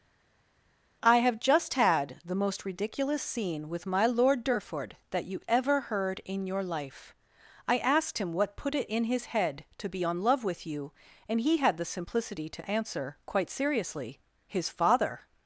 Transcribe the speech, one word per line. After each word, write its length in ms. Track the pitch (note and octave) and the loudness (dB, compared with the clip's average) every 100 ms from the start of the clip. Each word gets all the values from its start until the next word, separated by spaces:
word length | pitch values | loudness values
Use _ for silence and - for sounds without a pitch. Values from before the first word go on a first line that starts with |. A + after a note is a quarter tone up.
| _ _ _ _ _ _ _ _ _ _ | _ _ _ _ _ _ _ _ _ _
I 140 | A3+ A#3+ | 4 6
have 200 | B3 A3+ | 4 2
just 360 | - D#4 - | 4 4 2
had 480 | C4+ G#3 D#3+ C#3+ - | 2 4 4 0 -8
the 100 | E3+ | -4
most 300 | F#3+ G3+ F#3+ | 0 0 -2
ridiculous 580 | G3+ F3+ A3 - C#4 D4 | -8 -4 -6 -2 -2 -2
scene 460 | - - G3 D#3 D3+ | -4 -4 -2 -4 -4
with 180 | E3+ F#3+ | -6 -2
my 180 | F#3 | 2
Lord 380 | A#3 A#3 B3+ C#4 | 2 4 4 4
Derford 540 | A#3 A#3+ - D3+ A2+ - _ | 0 -2 -2 -6 -6 -12 _
that 160 | F#3 E3+ | -4 -4
you 140 | F#3+ - | -8 2
ever 360 | A#3+ B3+ C#4+ | 2 4 0
heard 380 | B3 G#3 F#3+ F#3+ | 0 -2 -2 -4
in 200 | - G3 | -6 -4
your 180 | F#3+ F#3+ | -2 -4
life! 500 | F#3 D#3+ C#3 - - _ _ _ - - - | -2 -4 -6 -12 -20 _ _ _ -20 -8 0
I 100 | B3 | 0
asked 400 | - D4+ - - | 4 2 0 -4
him 160 | F#3 | -2
what 240 | E3 G3 - | 0 -2 -2
put 160 | C#4+ | -2
it 160 | C#4+ - | -2 -2
in 160 | A3 | -2
his 220 | A3+ B3 - | 0 -2 -2
head 380 | A3+ E3+ C#3 - - | 0 0 -4 -16 -10
to 120 | G3 | -6
be 140 | F#3 | -2
on 200 | E3+ F3 | -2 2
love 200 | G#3+ C4+ | 2 2
with 220 | A3 F3 | 0 -4
you, 280 | D#3+ D3 C#3+ _ - - - | -6 -6 -6 _ -20 -20 -2
and 120 | A3+ | 0
he 160 | B3+ D#4+ | 2 4
had 200 | C4+ E3 | 4 2
the 80 | |
simplicity 640 | E3+ - F3 A#3 - - D#3 | -6 -6 -2 -4 -4 -8 -8
to 220 | - - | -8 -4
answer, 480 | G#3+ A3 E3 C3+ - - | -4 -2 -6 -6 -10 -4
quite 240 | G3+ F3+ | -2 -2
seriously, 720 | - C#4+ C#4 F3+ D#3 A#2 C3+ _ _ _ | -2 0 0 -2 -6 -8 -10 _ _ _
his 240 | F#3+ D#3+ | -4 -4
father!" 560 | - F3 A#3+ D3+ A#2+ _ _ | 2 4 4 2 -4 _ _